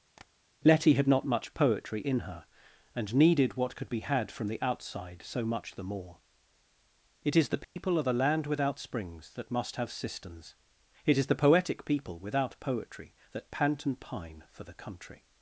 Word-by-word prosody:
Letty 155 -1 +8
had 140 0 +2
not 135 -1 +5
much - - -2
poetry 110 - +1
in 135 -4 0
her, 85 -4 -11 0.5
and 115 -1 -4
needed 145 -3 +6
what 125 0 -1
could - - -9
be 115 -3 -3
had 130 -4 -1
from 110 - -6
the 110 +1 -5
outside 90 -8 -5
so 120 -3 -4
much 115 +1 -4
the 95 - -10
more. 90 -3 -9 1.1
It 145 +2 +1
is 160 - +6
the - - 0
people 180 -1 -3
of 145 - -2
a 125 - +3
land 145 +5 +2
without 145 -2 -1
springs 85 - -8
that - - -10
must - - -3
have - - -3
cisterns. 85 -4 -9 0.5
It 145 -2 +5
is 135 - +2
the - - +3
poetic 165 +5 +4
people 140 - -3
without 130 +8 -2
poetry 130 -6 -6 0.2
that - - -10
pant 145 0 0
and 135 -2 -2
pine 80 -9 -11
for - - -14
the - - -17
country. - - -14
130 Hz, 185 wpm, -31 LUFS, 100-145 Hz, 1.1 s, Letty